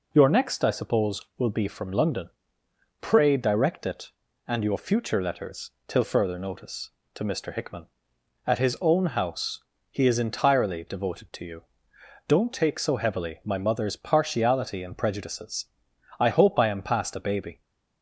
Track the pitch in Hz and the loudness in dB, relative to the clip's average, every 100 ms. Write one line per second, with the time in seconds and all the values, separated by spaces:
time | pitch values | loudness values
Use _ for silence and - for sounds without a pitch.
0 | _ 151 135 202 - - 120 - - 113 | _ 6 6 6 0 0 0 0 -2 0
1 | 107 101 - - 120 113 101 - 95 98 | 0 -4 -12 -2 -2 0 -4 -4 -4 0
2 | 160 107 90 _ _ _ _ _ _ _ | 0 -2 -8 _ _ _ _ _ _ _
3 | - 220 147 139 117 104 139 - 95 - | 2 4 6 4 2 2 0 -2 -8 -8
4 | - _ _ _ - 117 104 98 - 220 | -14 _ _ _ -6 -2 0 -2 0 -2
5 | - 104 90 - 92 - - _ - 131 | 0 -2 -2 -6 -10 -12 -16 _ -2 0
6 | 110 127 95 90 95 95 - - - _ | 2 0 0 -2 -6 -8 -12 -14 -14 _
7 | _ - 104 95 - 107 - 90 - _ | _ -6 -4 -4 -6 -8 -8 -14 -14 _
8 | _ _ _ _ - 117 127 - 170 175 | _ _ _ _ -2 0 0 0 2 2
9 | 180 120 90 - - - _ _ _ - | 2 -2 -4 -4 -10 -10 _ _ _ 0
10 | 127 117 113 - 139 135 104 85 82 95 | 2 2 -2 2 2 4 2 -2 -6 -4
11 | 95 85 - - 87 82 _ _ _ _ | -4 -4 -12 -14 -12 -12 _ _ _ _
12 | - - - 151 240 - 160 - - 123 | -20 -20 2 2 2 0 -2 0 -2 0
13 | 113 95 85 80 107 98 101 113 107 - | 0 -2 -6 -6 -4 0 0 0 -4 -6
14 | - 156 151 117 113 131 113 95 90 92 | 2 2 2 0 2 2 -2 -8 -10 -2
15 | 113 101 - - - - - _ _ _ | -2 -2 -10 -12 -10 -10 -12 _ _ _
16 | _ - 120 - 202 - 110 101 - 113 | _ 0 2 6 4 6 2 0 -2 -2
17 | - 92 101 101 90 - _ _ _ _ | -2 -6 -2 -4 -6 -16 _ _ _ _